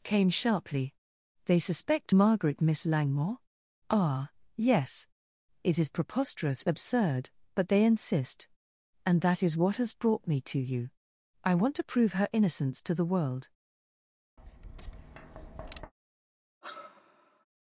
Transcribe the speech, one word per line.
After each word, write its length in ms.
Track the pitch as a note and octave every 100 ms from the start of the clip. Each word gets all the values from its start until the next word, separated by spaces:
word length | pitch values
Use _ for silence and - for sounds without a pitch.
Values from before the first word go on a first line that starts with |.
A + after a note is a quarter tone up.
came 260 | - G#3 F#3
sharply. 640 | - A#3+ G3 - C#3 C3 _ _ _ _ _
"They 140 | - F3
suspect 560 | - D#3+ - D#4 -
Margaret 500 | F#3+ G#3 A3 D#3 C#3
Miss 240 | D#3+ D3+ E3+
Langmore." 540 | D#3 D3 C#3 E3 B3+ _ _ _ _ _
"Ah!" 400 | A3 E3 C3+ C#3 _ - -
"Yes. 520 | A#3 G3+ B2+ - - _ _ _ _ _
It 140 | - E3
is 120 | D#3
preposterous 760 | - - B3 C#4 - D3+ C3 -
absurd, 640 | D#3 - B3 F#3+ B2+ - - -
but 140 | - F#3
they 160 | G3+
insist. 640 | A3+ A3+ - E3 C3 - - _ _ _ _ _
And 180 | - F3
that 200 | F3 F3+
is 160 | F3+ D#3+
what 180 | F3+ G3+
has 180 | A#3+
brought 320 | - A#3 A3 -
me 140 | C#3
to 180 | - C#3
you. 300 | B2+ B2 B2 _ _ _ _ _
I 100 | F#3
want 220 | F3 A#3 D4
to 80 |
prove 300 | - B3 A3
her 140 | F3+ G3+
innocence 500 | A3 G3+ - C#3 -
to 120 | -
the 100 | E3+
world. 460 | E3+ F#3 C#3 B2+ - _ _ _ _ _ _ _ _ - - - - - - - - - - - - - - - - _ _ _ _ _ _ _ - - - - _ _ _ _ _ _